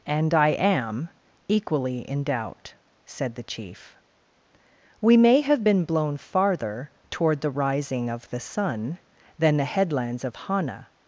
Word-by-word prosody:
"And 155 +2 0
I 150 -2 +6
am 150 - 0 0.4
equally 150 -12 0
in 140 +4 -4
doubt," 120 - -5 0.3
said 125 -4 -6
the 120 - -9
chief. 110 -5 -11 1.1
"We 230 +2 +7
may 235 +4 +8
have 295 -5 +2
been 205 -4 +4
blown 155 -3 -1
farther 145 - -1 0.2
toward 155 -4 +1
the 150 - -1
rising 135 -3 -2
of 115 0 -8
the 125 - -5
sun 155 - -4 0.4
than 155 -2 +4
the 140 - +1
headlands 135 -10 -1
of 130 -3 -6
Hana. 190 -9 -4
145 Hz, 140 wpm, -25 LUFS, 125-185 Hz, 1.1 s, may